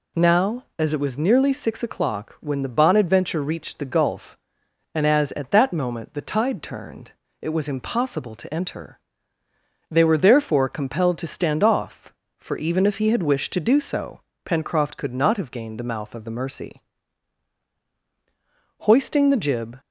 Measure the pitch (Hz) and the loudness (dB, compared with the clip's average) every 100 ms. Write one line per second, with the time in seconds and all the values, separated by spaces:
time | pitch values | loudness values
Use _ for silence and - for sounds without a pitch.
0 | _ 165 170 175 196 240 _ - 156 143 | _ 0 4 4 2 -4 _ -4 -2 0
1 | 139 127 165 254 277 269 - - 226 - | -2 0 4 4 4 0 -2 -4 -8 -2
2 | 143 104 113 - 147 143 135 120 160 208 | -2 -2 -8 -12 -6 -4 -2 4 6 6
3 | 180 185 180 160 143 160 - - 135 160 | 4 2 2 -2 -2 -4 -8 -8 -2 2
4 | 135 92 - - _ _ _ _ _ 160 | 0 -2 -12 -20 _ _ _ _ _ -2
5 | 151 151 147 - 135 202 262 165 127 117 | 2 2 0 -4 2 2 4 0 -4 -4
6 | - 147 - 214 254 202 - 113 104 - | -8 -10 -4 -2 -2 -4 -8 -10 -12 -14
7 | - _ _ _ 156 160 147 135 - 226 | -18 _ _ _ -4 -4 -4 -6 -4 -4
8 | 254 - 120 110 - 160 185 98 80 - | -2 -6 -8 -14 -8 -6 -6 -8 -14 -18
9 | _ _ _ _ _ _ _ _ _ 160 | _ _ _ _ _ _ _ _ _ 2
10 | 165 156 185 285 - 143 131 - 135 160 | 4 4 6 4 4 0 0 -2 -6 0
11 | 180 175 131 - 165 151 208 160 101 - | 0 0 -6 -2 0 2 2 2 -2 -14
12 | - _ _ _ - 143 160 175 202 - | -20 _ _ _ -8 -4 -2 2 0 0
13 | 214 226 156 139 - - 156 285 - 120 | 0 0 2 0 0 -2 2 2 2 -6
14 | 71 - _ _ - 160 156 160 147 - | -6 -12 _ _ -2 -2 0 -2 -2 -4
15 | 139 127 147 233 143 120 113 110 120 110 | -6 0 0 0 -6 -8 -8 -6 -6 -6
16 | 107 117 110 113 131 - - - _ _ | -6 -10 -8 -6 -6 -6 -12 -12 _ _
17 | _ _ _ _ _ _ _ _ _ _ | _ _ _ _ _ _ _ _ _ _
18 | _ _ _ _ _ _ _ _ - 247 | _ _ _ _ _ _ _ _ 4 4
19 | - 285 285 269 147 120 117 127 _ | 4 2 2 2 0 -2 -4 -12 _